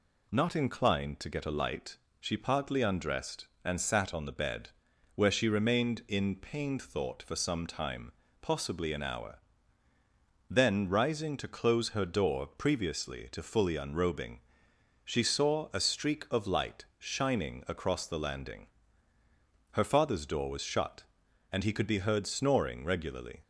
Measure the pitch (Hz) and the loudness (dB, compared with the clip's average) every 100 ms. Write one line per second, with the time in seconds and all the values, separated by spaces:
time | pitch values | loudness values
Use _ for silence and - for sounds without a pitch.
0 | _ _ _ 107 170 165 131 - 123 78 | _ _ _ 0 2 2 0 4 4 4
1 | 71 73 78 78 78 76 65 78 - - | 0 -8 -6 -4 -2 0 0 -2 -10 -18
2 | _ _ - 113 - 139 139 135 110 92 | _ _ -4 -2 2 0 2 2 2 2
3 | 78 65 - - - _ 90 90 - 107 | 0 -2 -4 -12 -16 _ -4 -2 2 0
4 | 95 82 71 67 71 58 - _ _ _ | 0 -4 -6 -4 -4 -4 -10 _ _ _
5 | _ - 101 - 113 104 110 120 120 113 | _ 2 4 4 2 4 4 4 2 -2
6 | - 101 98 95 - 147 143 135 - - | -2 0 0 -2 -6 -6 -4 -4 -4 -4
7 | 65 - - 80 - 85 85 - 73 60 | -4 -6 -8 -4 -2 -2 -4 -4 -4 -4
8 | 58 _ _ _ - 156 - 87 80 73 | -10 _ _ _ -4 -2 -2 -4 -2 -2
9 | 69 60 53 - _ _ _ _ _ _ | -4 -6 -10 -16 _ _ _ _ _ _
10 | _ _ _ _ _ 98 127 101 95 98 | _ _ _ _ _ 6 6 4 4 4
11 | 135 151 156 143 - - 117 117 113 107 | 4 0 -6 -6 -8 0 2 4 2 -2
12 | 92 101 92 65 69 - 147 143 87 71 | 0 2 2 2 -4 -2 0 2 0 -2
13 | - 64 58 - - 113 92 76 69 76 | -8 -10 -10 -10 0 2 4 2 -2 2
14 | 90 73 60 58 _ _ _ _ _ _ | 2 2 -8 -12 _ _ _ _ _ _
15 | - 123 113 - 147 156 151 98 - - | -2 0 2 2 2 2 -2 -2 0 0
16 | 147 151 - 120 101 82 62 - - _ | -2 -2 -2 -2 2 0 0 -8 -20 _
17 | - - 135 120 71 64 - 85 98 90 | -8 -2 0 0 -2 -6 -8 -2 0 0
18 | - 82 76 69 64 50 50 _ _ _ | -2 -2 -2 -4 -8 -12 -16 _ _ _
19 | _ _ _ _ _ _ _ - 104 139 | _ _ _ _ _ _ _ -2 4 4
20 | 151 92 73 76 69 69 - - 80 - | 4 0 0 -2 -2 -4 -2 -2 -2 -6
21 | - _ _ _ _ 98 104 101 107 104 | -20 _ _ _ _ 0 0 0 0 0
22 | 101 107 98 - 139 127 69 60 73 92 | 2 0 0 0 4 4 2 -4 -2 -2
23 | 78 64 60 60 | -2 -8 -10 -14